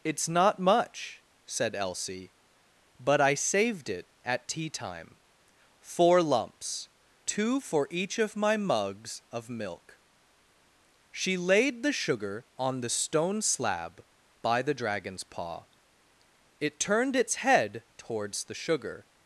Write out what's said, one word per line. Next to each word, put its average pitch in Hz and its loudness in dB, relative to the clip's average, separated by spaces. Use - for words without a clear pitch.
'It's 156 -2
not 175 4
much,' - 0
said 110 -4
Elsie, 92 -6
'but 139 4
I 139 6
saved 196 0
it 87 -6
at 123 -2
tea 160 -6
time. 90 -10
Four 175 4
lumps. - -2
Two 233 0
for 151 0
each 180 -4
of 214 -2
my 208 2
mugs 110 -2
of 117 -8
milk.' 107 -10
She 185 0
laid 226 4
the 294 2
sugar 107 -2
on 131 0
the 120 -4
stone 185 0
slab 87 -2
by 120 4
the 139 0
dragon's 101 -4
paw. 85 -10
It 147 -4
turned 240 2
its 254 2
head 120 2
towards 104 -6
the 110 -10
sugar. 110 -4